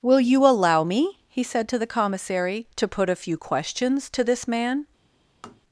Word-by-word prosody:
"Will 260 +2 +6
you 265 +2 +6
allow 175 -11 +5
me," 270 - -1
he 255 - -3
said 230 -2 -3
to 250 - -1
the 225 - -2
commissary, 200 -1 -3
"to 220 - -1
put 195 -1 -2
a 180 - +1
few 175 -2 -6
questions 250 - -2
to 250 - 0
this 245 +1 -1
man?" 245 +4 -2
230 Hz, 180 wpm, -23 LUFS, 185-255 Hz, -, Will